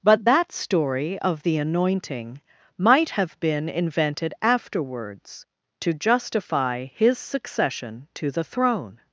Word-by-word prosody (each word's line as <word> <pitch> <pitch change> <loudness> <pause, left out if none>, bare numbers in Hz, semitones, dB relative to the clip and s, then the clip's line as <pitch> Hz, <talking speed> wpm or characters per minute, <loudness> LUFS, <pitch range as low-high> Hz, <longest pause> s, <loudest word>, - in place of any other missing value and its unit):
But 215 0 +6
that 275 +10 +4
story 155 +1 -1
of 165 -5 -1
the 165 -2 +1
anointing 150 -6 -2 0.4
might 255 - +6
have 170 -6 -2
been 155 -1 -1
invented 160 -2 -1
afterwards 130 - -2 0.4
to 170 - +1
justify 155 - 0
his 225 - +2
succession 130 - -4
to 145 -2 -3
the 165 +2 -3
throne. 220 - -1
165 Hz, 120 wpm, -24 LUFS, 135-215 Hz, 0.4 s, But